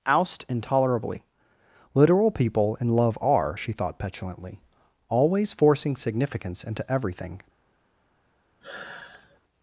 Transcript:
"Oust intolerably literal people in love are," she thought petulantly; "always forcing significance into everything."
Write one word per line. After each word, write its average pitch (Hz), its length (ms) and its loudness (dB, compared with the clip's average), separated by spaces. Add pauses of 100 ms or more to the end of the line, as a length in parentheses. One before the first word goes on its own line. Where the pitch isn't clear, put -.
"Oust 156 420 0
intolerably 123 720 0 (720)
literal 180 380 6
people 110 500 0
in 120 60 0
love 117 340 2
are," 95 360 2
she - 160 -8
thought 87 260 -6
petulantly; 92 640 -10 (480)
"always 175 440 2
forcing 147 440 4
significance 107 680 -4
into 110 260 -8
everything." 95 540 -4 (2250)